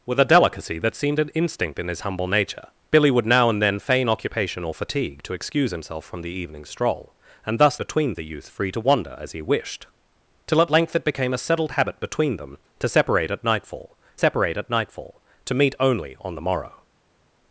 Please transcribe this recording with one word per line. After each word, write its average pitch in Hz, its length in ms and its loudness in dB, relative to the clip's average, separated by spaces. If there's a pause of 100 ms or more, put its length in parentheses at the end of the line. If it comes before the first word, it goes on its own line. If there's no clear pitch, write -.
With 123 160 0
a 139 60 6
delicacy 120 540 4
that 107 160 0
seemed 147 240 0
an 151 160 0
instinct 156 420 -2
in 87 100 -6
his 87 120 -6
humble 92 280 -4
nature, 101 420 -2 (200)
Billy 147 220 6
would 120 160 2
now 120 240 6
and 104 100 0
then 101 160 2
feign 127 320 0
occupation 101 540 -2
or 80 100 -4
fatigue - 500 -6
to - 100 -8
excuse 127 360 -2
himself 82 360 -8
from 87 180 -10
the 85 60 -8
evening 78 360 -10
stroll, - 500 -4 (300)
and 110 140 -2
thus 147 220 4
between 139 380 -2
the 82 80 -8
youth 78 240 -12
free 95 240 -4
to 113 80 -4
wander 104 400 0
as 76 140 -10
he 80 80 -8
wished; - 460 -4 (580)
till 156 160 2
at 135 80 2
length 160 260 2
it 160 80 0
became 131 300 -2
a 120 40 -4
settled 165 340 0
habit 107 280 -2
between 127 380 -2
them 69 200 -12 (220)
to 127 80 0
separate 95 420 2
at 101 140 -4
nightfall 107 540 -4 (180)
separate 98 400 2
at 104 140 -8
nightfall, - 520 -4 (220)
to 127 100 -2
meet 139 240 4
only 98 420 2
on 87 140 -6
the 78 60 -8
morrow. 85 400 -2 (680)